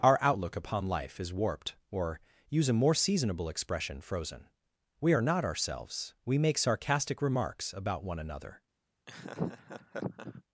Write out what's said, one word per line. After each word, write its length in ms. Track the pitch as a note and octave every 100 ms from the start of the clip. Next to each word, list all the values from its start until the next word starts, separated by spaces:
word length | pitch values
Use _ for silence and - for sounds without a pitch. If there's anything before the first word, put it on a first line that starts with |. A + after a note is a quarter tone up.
Our 160 | B2+ C3+
outlook 360 | C#3 G2+ E2+
upon 320 | - - A2 F#2+
life 320 | E2+ C2+ -
is 120 | F2
warped, 440 | F#2 G#2+ D2+ - - _
or, 280 | G2 E2+ D#2 - _ _
use 180 | D3+ C#3
a 60 |
more 220 | A2+ C#3
seasonable 520 | D#3+ - G3 A#2+ F2 D#2+
expression, 520 | D#2 - E2+ - C#2
frozen. 480 | - F2+ D#2 C2 - _ _ _ _ _
We 140 | D#3+
are 80 | C#3
not 240 | B2 F3
ourselves. 720 | A2 D#2 - B1+ A1+ - - _
We 140 | - C#3
make 200 | D#3 D3
sarcastic 640 | B2+ G#2+ - C#3+ - D3
remarks 520 | C#3+ B2+ F#2 - -
about 320 | F#2+ G2 F2+
one 120 | F#2+ E2
another. 440 | D#2 D2 - - _ _ _ _ - - - - - - - C4+ - - - - - - _